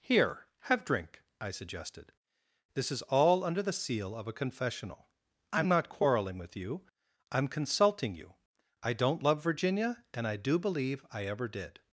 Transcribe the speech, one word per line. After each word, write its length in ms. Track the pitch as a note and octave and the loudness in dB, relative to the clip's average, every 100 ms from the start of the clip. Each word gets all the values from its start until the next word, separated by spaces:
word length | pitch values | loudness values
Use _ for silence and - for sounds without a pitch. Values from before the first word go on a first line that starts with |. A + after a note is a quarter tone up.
"Here, 460 | - A#3+ G#2 - - _ | 4 4 4 0 -16 _
have 200 | - B3 | -2 -2
drink!" 400 | - A#2 D#2+ - _ _ | 2 -2 -2 -18 _ _
I 120 | G#2 | -8
suggested. 600 | - F2+ F2 D#2+ - - _ _ _ _ _ _ | -8 -10 -10 -10 -14 -20 _ _ _ _ _ _
"This 180 | - B2+ | -6 -4
is 120 | B2+ | -6
all 400 | - C3+ D#3+ F3+ | 0 4 6 4
under 180 | F3+ F3 | 2 -2
the 100 | G3 | -2
seal 440 | F#3 - A2+ F#2+ | -4 -4 -4 -4
of 120 | A2+ A2 | -6 -8
a 60 | |
confessional. 720 | - C3 - B2+ - G2+ - _ _ _ _ _ | -4 -4 -2 -4 -4 -10 -12 _ _ _ _ _
I'm 140 | G#3+ G3 | 0 4
not 220 | F3 - | 2 0
quarreling 480 | - C3+ A#2+ G2 F#2 | 2 4 4 2 -6
with 180 | F2 | -10
you. 300 | - F#2 F3 _ _ _ _ _ | -8 -6 -8 _ _ _ _ _
I'm 160 | C3 C3+ | -2 0
consulting 680 | D3+ C#3+ - G#3 G#3 A2+ | -2 -4 4 4 4 -6
you. 180 | E2 - _ _ _ _ _ | -6 -14 _ _ _ _ _
I 100 | A2+ | -4
don't 280 | A2+ B2+ D#3+ | 2 2 4
love 220 | C#3+ D3+ | 2 2
Virginia 600 | D#3+ D#3 F#3 G3 A#3 A#3+ _ | 0 0 0 0 -2 -4 _
and 120 | A#2+ A2+ | -4 -4
I 120 | G#2 | -2
do 200 | B2 E3 | 0 0
believe 480 | G3+ E3 C3 C3+ - | 0 -2 -2 -4 -8
I 140 | A2 G2 | -6 -4
ever 220 | G#2 A#2+ | -4 -4
did. 320 | G2+ E2 - _ | -6 -10 -14 _